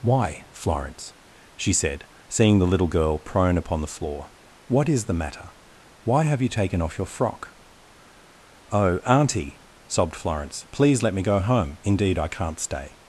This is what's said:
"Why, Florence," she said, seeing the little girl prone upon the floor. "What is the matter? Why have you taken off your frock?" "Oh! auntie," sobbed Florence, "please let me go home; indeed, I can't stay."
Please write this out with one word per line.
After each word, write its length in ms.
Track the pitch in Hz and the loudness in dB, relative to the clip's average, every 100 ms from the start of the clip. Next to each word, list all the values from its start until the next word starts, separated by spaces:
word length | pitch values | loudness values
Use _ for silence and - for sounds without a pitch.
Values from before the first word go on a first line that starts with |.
"Why, 440 | 117 131 92 71 - | 2 2 0 -4 -16
Florence," 600 | - 95 73 67 - - - - - - | -6 -2 -2 -4 -12 -18 -20 -20 -20 -20
she 180 | - 101 | -6 0
said, 320 | 95 80 71 - - - | 0 0 -4 -14 -20 -8
seeing 300 | - 110 101 | 4 6 6
the 80 | 90 | 6
little 220 | 92 87 | 4 2
girl 300 | 85 78 76 | 2 2 0
prone 400 | - 101 90 87 | -2 0 2 2
upon 240 | - 80 | 0 -4
the 40 | 76 | -4
floor. 440 | - 80 73 - - - - - | -8 -8 -8 -12 -20 -20 -20 -2
"What 200 | 127 147 | 0 2
is 160 | 135 | 0
the 100 | 107 | 0
matter? 360 | 85 76 - - - - - - - | -4 -4 -8 -18 -20 -20 -20 -20 -8
Why 200 | - 135 | 0 2
have 160 | 156 139 | 2 0
you 80 | 123 | 0
taken 320 | - 95 90 | 0 -2 0
off 160 | 80 - | -2 -4
your 100 | 92 | -8
frock?" 440 | - 123 - - - - - - - - - - - - - - | -2 -4 -4 -18 -20 -20 -20 -20 -20 -20 -20 -20 -20 -20 -20 -4
"Oh! 260 | 101 98 90 - | 2 2 2 2
auntie," 540 | 131 143 95 69 - - - - | 4 4 -2 -8 -12 -20 -20 -6
sobbed 300 | - 87 - | -2 -2 -2
Florence, 500 | 92 76 73 - - | -6 -6 -8 -14 -14
"please 300 | - 143 131 | 0 2 4
let 120 | 113 | 0
me 80 | 98 | -2
go 180 | 92 101 | 0 0
home; 380 | 95 127 78 76 | 2 0 0 -4
indeed, 340 | 98 98 98 87 | -2 2 2 0
I 100 | 78 | -4
can't 300 | - 85 78 | -4 -6 -6
stay." 400 | - 71 69 - | -8 -8 -12 -18